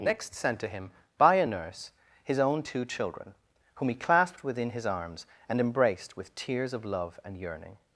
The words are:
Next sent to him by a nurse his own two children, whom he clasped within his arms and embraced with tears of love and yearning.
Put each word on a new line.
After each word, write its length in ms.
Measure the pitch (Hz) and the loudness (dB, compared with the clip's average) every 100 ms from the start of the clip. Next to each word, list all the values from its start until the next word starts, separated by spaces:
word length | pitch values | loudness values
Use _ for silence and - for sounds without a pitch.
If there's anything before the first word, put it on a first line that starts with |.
Next 320 | 104 226 - | 0 -2 -6
sent 260 | - 139 117 | -4 -2 -2
to 60 | 107 | -6
him 220 | 101 95 - _ _ | -8 -12 -16 _ _
by 160 | 151 | 8
a 100 | 190 | 8
nurse 480 | 147 95 82 - - _ _ _ | 2 0 -6 -12 -18 _ _ _
his 160 | - 135 | -2 2
own 240 | 135 151 | 4 2
two 240 | 147 127 | -2 -4
children, 480 | 120 - 101 - 95 - _ _ _ - | -4 -4 -4 -4 -14 -18 _ _ _ -4
whom 120 | 131 | -2
he 60 | |
clasped 500 | 120 - 170 180 - | -2 4 4 4 -2
within 260 | 139 120 120 | -6 -2 -4
his 140 | 117 | -2
arms 400 | 110 92 85 82 - - - | -2 -2 -4 -10 -16 -20 -2
and 100 | 120 | 2
embraced 600 | 120 127 123 92 - - | 2 4 4 2 -10 -14
with 160 | 92 | -14
tears 400 | - - 123 131 | -10 -4 -4 -2
of 100 | 123 | -4
love 340 | 107 95 85 - | -4 -2 -4 -8
and 100 | 104 | -12
yearning. 440 | 92 90 80 85 95 _ | -8 -8 -8 -14 -20 _